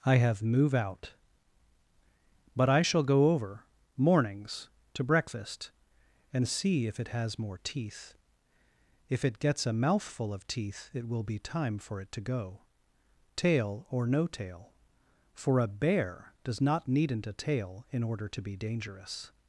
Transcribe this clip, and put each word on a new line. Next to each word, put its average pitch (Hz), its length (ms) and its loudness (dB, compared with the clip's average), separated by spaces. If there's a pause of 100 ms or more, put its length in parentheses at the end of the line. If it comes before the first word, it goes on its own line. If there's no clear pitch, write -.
I 131 120 6
have 120 260 4
move 127 320 4
out. 104 380 -4 (1400)
But 127 140 4
I 143 120 6
shall 170 220 2
go 139 300 6
over, 101 340 -4 (320)
mornings, 123 720 2 (240)
to 135 100 -4
breakfast, 127 680 -2 (600)
and 123 160 0
see 170 380 0
if 107 120 -6
it 120 100 -6
has 113 300 -4
more 101 240 -8
teeth. - 520 -10 (960)
If 131 140 0
it 123 160 -2
gets - 260 0
a 120 60 0
mouthful 120 600 0
of 98 160 -10
teeth 104 460 -8
it 120 140 -6
will 117 140 -2
be 104 160 -4
time 120 400 -4
for 98 220 -10
it 98 120 -14
to - 80 -8
go, 104 400 -6 (760)
tail 120 540 2
or 123 160 0
no 143 200 4
tail, 92 440 -10 (640)
for 131 260 2
a 117 80 2
bear 107 640 -2 (120)
does 120 160 -4
not 147 280 2
needn't 131 380 0
a 107 60 -8
tail 101 580 -4
in 120 120 -2
order 110 260 -2
to - 120 -8
be 101 160 -8
dangerous. 107 760 -8 (160)